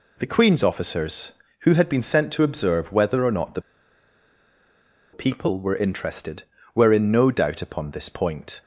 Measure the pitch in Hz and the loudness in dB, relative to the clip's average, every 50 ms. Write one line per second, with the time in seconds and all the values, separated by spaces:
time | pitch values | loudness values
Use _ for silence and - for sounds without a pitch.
0 | _ _ _ _ 131 - - - 233 220 175 - 98 90 - - 87 - - 87 | _ _ _ _ -8 -2 2 4 4 4 4 4 2 0 0 0 -6 -4 -2 -4
1 | 78 78 - - - - _ _ _ _ _ _ - 165 175 165 175 - 143 127 | -4 -4 -4 -6 -8 -10 _ _ _ _ _ _ 2 4 4 4 2 2 0 0
2 | 113 - 170 156 151 - - - 156 143 131 - 107 92 85 85 82 - 95 104 | 0 2 2 2 0 0 0 0 0 0 0 -2 0 0 0 0 -2 0 0 2
3 | 104 104 - 127 127 123 110 87 80 - - - - _ _ _ _ _ _ _ | 2 2 0 0 0 0 0 -2 -4 -4 -6 -10 -10 _ _ _ _ _ _ _
4 | _ _ _ _ _ _ _ _ _ _ _ _ _ _ _ _ _ _ _ _ | _ _ _ _ _ _ _ _ _ _ _ _ _ _ _ _ _ _ _ _
5 | _ _ _ - - 135 127 - - 123 95 95 95 98 95 - 104 98 90 - | _ _ _ -4 -4 -4 -4 -2 -4 -4 -4 -2 -2 -4 -2 0 -2 -2 -2 -4
6 | - 82 - - - - 78 - - _ _ _ _ _ _ 113 117 110 110 107 | -6 -6 -8 -6 -8 -10 -12 -12 -16 _ _ _ _ _ _ 2 4 4 4 4
7 | 107 104 107 117 127 131 127 - 82 73 76 - - - - 78 76 76 - - | 2 2 2 4 4 4 2 2 0 0 -2 -6 -10 -8 -8 -8 -8 -8 -8 -8
8 | - - _ - 95 85 78 73 - - - - _ | -8 -8 _ -4 -4 -4 -4 -6 -10 -12 -12 -12 _